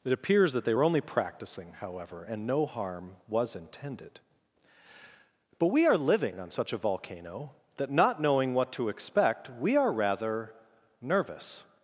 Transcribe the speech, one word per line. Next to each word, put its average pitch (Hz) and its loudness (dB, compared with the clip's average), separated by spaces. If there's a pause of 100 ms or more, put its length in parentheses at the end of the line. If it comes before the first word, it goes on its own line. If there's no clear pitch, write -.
It 127 2
appears 185 4
that 123 0
they 117 2
were 120 4
only 160 4
practicing, 87 -4
however, 90 -10
and 107 -6
no 143 0
harm 95 -8 (100)
was 117 -2
intended. 95 -14 (1400)
But 170 4
we 302 4
are 254 6
living 143 2
on 87 -10
such - -4
a 117 -4
volcano, 98 -6 (240)
that, 135 -4
not 165 4
knowing 135 2
what 127 2
to 117 -2
expect, - 0
we 139 0
are 262 2
rather 110 -2 (460)
nervous. - -4 (180)